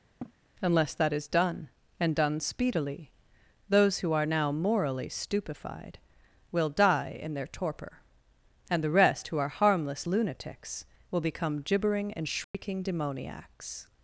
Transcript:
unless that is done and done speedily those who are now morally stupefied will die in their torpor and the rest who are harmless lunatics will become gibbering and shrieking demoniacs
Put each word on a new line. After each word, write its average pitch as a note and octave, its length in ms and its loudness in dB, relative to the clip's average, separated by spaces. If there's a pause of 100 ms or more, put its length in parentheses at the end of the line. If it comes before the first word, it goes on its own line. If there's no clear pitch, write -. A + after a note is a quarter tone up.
(600)
unless E3+ 320 4
that D#3 180 2
is D3 160 -4
done E3+ 420 0 (300)
and E3 160 2
done D3+ 240 2
speedily D#3+ 720 -4 (600)
those G3+ 300 6
who E3 120 0
are D3+ 140 2
now D#3 260 2
morally D#3 580 0
stupefied - 880 -6 (520)
will E3 180 2
die D3+ 520 4
in D#3 140 -6
their C3+ 120 -4
torpor - 540 -8 (680)
and E3+ 120 2
the D3+ 80 0
rest D#3 380 4
who D#3 100 -2
are C#3+ 100 0
harmless E3+ 600 0
lunatics - 800 -4 (260)
will F3 100 0
become D3+ 400 -2
gibbering G3+ 520 0
and D#3 160 -4
shrieking - 540 -6
demoniacs D#3 1040 -6 (160)